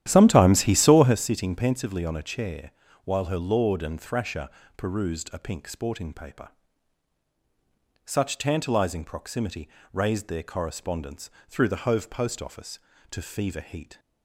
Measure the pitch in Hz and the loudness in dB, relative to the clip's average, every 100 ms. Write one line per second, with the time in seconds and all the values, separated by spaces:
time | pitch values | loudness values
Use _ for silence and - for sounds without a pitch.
0 | - 185 220 131 92 98 - 95 - 156 | 6 8 10 10 8 6 4 4 8 8
1 | 127 110 - 107 92 87 123 123 113 95 | 8 4 -2 -4 -4 -2 -2 -2 -4 -4
2 | 82 78 - - 107 73 - _ _ _ | -4 -6 -8 -10 -8 -10 -14 _ _ _
3 | - 95 87 92 87 113 113 92 78 80 | -4 -4 -2 -4 0 0 2 0 -4 -8
4 | - 123 113 - 69 - - - 95 101 | -6 -6 -4 -10 -12 -18 -20 -10 -6 -4
5 | 95 80 - - - 82 - - 117 110 | -4 -6 -10 -14 -10 -10 -12 -10 -8 -8
6 | 82 - 80 - - _ _ _ _ _ | -10 -12 -18 -18 -20 _ _ _ _ _
7 | _ _ _ _ _ _ _ _ _ _ | _ _ _ _ _ _ _ _ _ _
8 | - - 135 - 139 156 156 113 92 87 | -6 -4 -4 -4 -2 -2 0 0 0 -4
9 | 76 - - 127 107 85 76 - _ 92 | -10 -14 -10 -6 -6 -8 -16 -20 _ -4
10 | 104 107 - 82 - 95 82 - - 85 | -2 -2 -6 -10 -8 -6 -6 -8 -6 -6
11 | 85 76 - - _ - 117 90 127 113 | -6 -14 -20 -20 _ 0 0 0 -2 -2
12 | - - 120 - 69 - - - _ _ | -4 -6 -6 -6 -12 -14 -18 -20 _ _
13 | _ - - - 101 80 - 87 73 - | _ -12 -10 -6 -6 -6 -12 -16 -16 -20
14 | _ _ | _ _